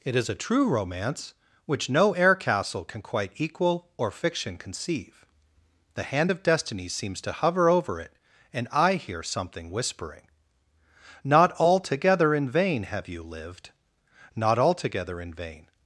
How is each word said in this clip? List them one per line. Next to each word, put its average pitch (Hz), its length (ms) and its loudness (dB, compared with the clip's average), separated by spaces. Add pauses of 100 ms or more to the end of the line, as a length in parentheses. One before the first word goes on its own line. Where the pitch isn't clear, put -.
It 127 120 -4
is 120 140 2
a 104 60 -4
true 262 320 0
romance, 104 640 -2 (320)
which 139 240 -2
no 180 240 6
air 180 220 6
castle 101 480 0
can 104 180 -10
quite 101 340 -2
equal 175 640 -2
or 107 140 0
fiction - 460 -4
conceive. - 680 -8 (680)
The 101 100 -8
hand 156 280 0
of 185 140 -4
destiny 117 440 0
seems 95 340 -6
to 98 100 -6
hover 170 380 2
over 165 300 0
it, - 140 -12 (400)
and 120 180 -4
I 170 240 4
hear 85 280 -8
something 87 460 -8
whispering: 92 580 -8 (960)
"Not 160 360 6
altogether 175 760 4
in 143 140 0
vain 151 360 0
have 98 240 -8
you 85 140 -8
lived 82 480 -14 (680)
not 110 220 2
altogether 95 600 0
in 85 140 -10
vain." 80 340 -12 (180)